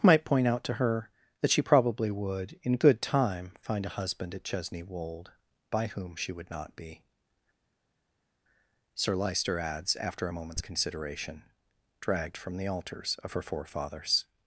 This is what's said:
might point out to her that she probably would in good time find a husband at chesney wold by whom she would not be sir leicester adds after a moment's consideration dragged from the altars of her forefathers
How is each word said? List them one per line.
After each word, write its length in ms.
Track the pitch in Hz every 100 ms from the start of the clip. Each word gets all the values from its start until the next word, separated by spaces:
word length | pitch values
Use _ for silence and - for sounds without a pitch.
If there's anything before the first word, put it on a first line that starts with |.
might 220 | 196 156
point 220 | - 135 123
out 160 | 120
to 100 | -
her 360 | 104 123 113 107 _ _ _
that 100 | -
she 100 | -
probably 500 | - 143 120 113 110
would 480 | 101 98 95 95 -
in 140 | 127 123
good 240 | 151 117
time 520 | - 139 117 90 90 -
find 260 | - 107
a 40 | 98
husband 460 | - 95 - 90
at 80 | 95
chesney 400 | - 92 85 85
wold 480 | 90 87 82 82 87 _ _ _ _
by 180 | 110 113
whom 280 | - 90
she 160 | 85 -
would 180 | 85 87
not 260 | 82 73
be 300 | - 82 80 _ _ _ _ _ _ _ _ _ _ _ _ _ _ _ _ _ _ _
sir 220 | - -
leicester 440 | 95 98 90 - 87
adds 360 | 80 78 87 -
after 300 | 98 - 90
a 60 |
moment's 300 | 85 82 82
consideration 840 | - 90 - 82 73 71 - 78 - _ _ _ _ _
dragged 360 | - 92 80 -
from 200 | 92 90
the 100 | 98
altars 500 | 90 - - - -
of 100 | 95
her 100 | 90
forefathers 840 | - 80 - - 71 - - - - _